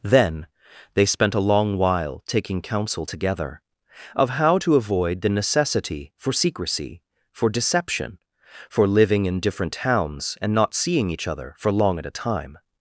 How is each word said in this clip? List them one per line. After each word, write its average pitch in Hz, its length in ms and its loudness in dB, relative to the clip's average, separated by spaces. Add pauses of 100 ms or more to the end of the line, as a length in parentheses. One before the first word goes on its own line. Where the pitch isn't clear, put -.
Then 98 460 2 (460)
they 101 120 4
spent 104 300 0
a 101 100 2
long 104 320 2
while 90 480 0
taking 98 360 -2
counsel 104 440 -4
together, 82 580 -6 (540)
of 127 160 2
how 156 260 2
to 175 180 2
avoid 92 460 0
the 104 80 0
necessity 101 880 -2
for - 160 -4
secrecy, 78 680 -4 (300)
for - 180 0
deception, 120 720 -2 (500)
for 104 180 4
living 101 380 4
in 92 140 0
different 92 340 -2
towns 82 680 -2
and 107 120 0
not 110 200 2
seeing 143 360 0
each 80 180 -6
other 71 300 -8
for 107 140 0
long 98 280 2
at 78 60 -10
a 82 60 -8
time. 78 460 -6 (240)